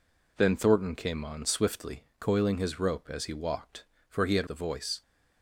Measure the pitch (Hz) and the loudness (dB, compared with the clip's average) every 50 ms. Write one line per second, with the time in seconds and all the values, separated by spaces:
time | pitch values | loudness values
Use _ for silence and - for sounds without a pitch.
0 | _ _ _ _ _ _ _ - 104 95 92 - - 107 110 101 95 90 80 - | _ _ _ _ _ _ _ 4 4 4 4 4 6 6 6 6 4 -4 -6 -4
1 | - 90 82 78 76 76 76 78 - - - - 107 101 - - - - 76 - | -4 -4 -4 -4 -6 -8 -8 -6 -4 -4 0 2 0 0 0 -4 -10 -10 -10 -12
2 | _ _ _ _ - 104 101 101 101 101 98 90 92 87 78 - 92 95 80 - | _ _ _ _ 0 2 2 4 4 2 2 0 -2 -4 -2 0 0 0 -2 -2
3 | _ - 69 73 - - 80 76 82 85 76 - - _ - - - _ _ _ | _ -10 -10 -8 -8 -8 -8 -6 -4 -4 -4 -4 -8 _ -20 -20 -20 _ _ _
4 | _ _ - - 95 87 98 95 - - - - 87 85 73 - - - - - | _ _ -2 0 2 2 2 2 0 -2 -6 -6 -4 -4 -4 -6 -6 -8 -8 -8
5 | _ _ _ _ _ _ _ _ | _ _ _ _ _ _ _ _